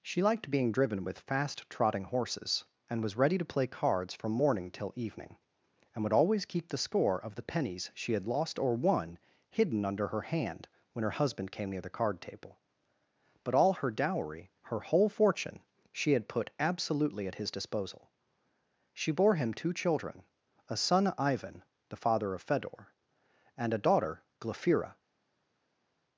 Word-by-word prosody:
She 175 - -1
liked 210 -8 +2
being 130 -5 +3
driven 110 -5 +1
with 95 +1 -7
fast 135 +1 -3
trotting 100 -3 +1
horses, 125 +3 -1 0.2
and 115 -1 -2
was 110 -1 -4
ready 145 +8 +5
to 175 - -3
play 135 -4 0
cards 90 -7 0
from 110 - -4
morning 115 -7 +2
till 100 +1 -7
evening, 115 -5 -8 0.6
and 110 - -4
would 105 0 0
always 200 - +5
keep 170 -1 -5
the 140 - -3
score - - +1
of - - -9
the - - -9
pennies 90 0 -3
she 120 - -3
had 100 -1 -1
lost 145 +7 -1
or 130 -3 +2
won 85 -7 +1 0.3
hidden 165 - +1
under 100 +1 -1
her 110 0 -3
hand 165 +6 -4 0.3
when 115 - -3
her 105 -1 -1
husband 115 -10 -1
came 105 -2 -5
near 95 -1 -5
the 90 - -10
card 105 -5 -1
table; - - -15 0.8
but 125 - -4
all 185 +8 +7
her 135 -8 -2
dowry, 80 -4 -2
her 115 - -4
whole 170 - +5
fortune, 210 -1 +2 0.3
she - - +2
had - - +1
put - - -2
absolutely 150 - 0
at 95 - -7
his 105 -1 -3
disposal. 100 0 -6 0.9
She - - 0
bore 200 +7 +6
him 120 -9 -1
two 165 +10 -2
children, 170 -4 -1 0.4
a - - -5
son 185 +1 +4
Ivan, 135 -5 -1 0.3
the - - -10
father 110 -4 +1
of 90 - -7
Fedor, - - -3 0.6
and 120 -1 -2
a 115 - +2
daughter 100 - +3 0.2
Glafira. - - 0
120 Hz, 170 wpm, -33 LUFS, 100-155 Hz, 0.9 s, all